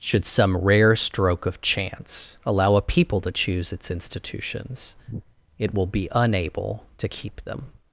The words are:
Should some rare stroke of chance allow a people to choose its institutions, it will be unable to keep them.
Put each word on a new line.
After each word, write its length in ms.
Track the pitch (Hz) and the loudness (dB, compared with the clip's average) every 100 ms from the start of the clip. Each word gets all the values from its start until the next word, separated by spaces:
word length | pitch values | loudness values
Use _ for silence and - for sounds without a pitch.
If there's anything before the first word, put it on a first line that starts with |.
Should 220 | - 104 | 2 2
some 320 | - - 101 90 | 4 4 4 4
rare 380 | 95 104 110 | 4 6 6
stroke 500 | 110 - - 92 87 | 4 0 0 0 2
of 160 | 90 - | -4 -2
chance 760 | - - 95 - - - - - | -2 -2 -4 -10 -8 -6 -6 -6
allow 320 | - 98 98 | -2 2 6
a 60 | 101 | 4
people 400 | - - 175 101 | 4 2 2 0
to 100 | 92 | -2
choose 400 | - - 90 87 | -2 -2 -2 -4
its 200 | 92 - | -6 -6
institutions, 1040 | 87 - - - - - - - 127 - - - 110 - _ _ _ | -6 -6 -6 -8 -8 -8 -8 -8 -6 -6 -8 -12 -12 -12 _ _ _
it 160 | 107 | -2
will 100 | 98 | 0
be 240 | 92 104 92 | 0 -2 0
unable 760 | 120 120 98 80 - 98 110 - - | 2 2 2 -2 -4 -6 -8 -12 -8
to 100 | |
keep 360 | 101 - - - | -8 -6 -12 -12
them. 320 | - - 139 - _ | -12 -12 -12 -18 _